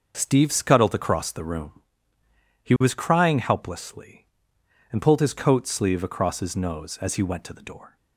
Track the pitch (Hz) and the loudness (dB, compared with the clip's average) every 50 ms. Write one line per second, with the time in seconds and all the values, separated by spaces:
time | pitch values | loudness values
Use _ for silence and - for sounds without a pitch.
0 | _ _ _ - - _ - 135 151 151 - - - - 143 123 113 98 - 101 | _ _ _ -10 -2 _ 4 4 4 2 0 -6 2 4 6 6 6 4 2 -4
1 | - - 95 80 - - - - 80 80 85 80 78 - _ - _ _ _ _ | -2 -2 -2 -2 -2 -8 -10 -8 -6 -6 -6 -6 -6 -10 _ -20 _ _ _ _
2 | _ _ _ _ _ _ _ _ _ _ _ _ _ - 123 - 127 123 - - | _ _ _ _ _ _ _ _ _ _ _ _ _ 2 2 4 4 0 0 -2
3 | - - 165 170 180 165 156 127 - - 110 95 - - 85 - - - - - | 0 0 2 4 4 4 2 0 2 0 0 0 0 -12 -12 -12 -14 -16 -18 -18
4 | - - - _ _ _ _ _ _ _ _ _ _ _ _ _ _ _ - 107 | -20 -20 -20 _ _ _ _ _ _ _ _ _ _ _ _ _ _ _ -6 0
5 | - 151 156 147 151 127 - - - 156 135 127 - - - - 104 95 92 87 | 4 4 4 4 2 -2 -2 0 2 2 2 2 0 -6 -4 -2 0 0 0 -2
6 | 92 - - - 95 87 - - 98 87 - 95 90 87 82 78 78 78 - - | -4 -6 -4 -2 -2 -2 -2 -4 -8 -6 -4 -4 -4 -4 -4 -6 -10 -12 -12 -8
7 | 95 95 - - 98 90 90 85 - - - - - - - - - - _ _ | -6 -6 -2 -2 -2 -2 -4 -8 -8 -14 -18 -16 -16 -18 -18 -18 -20 -20 _ _
8 | _ _ _ | _ _ _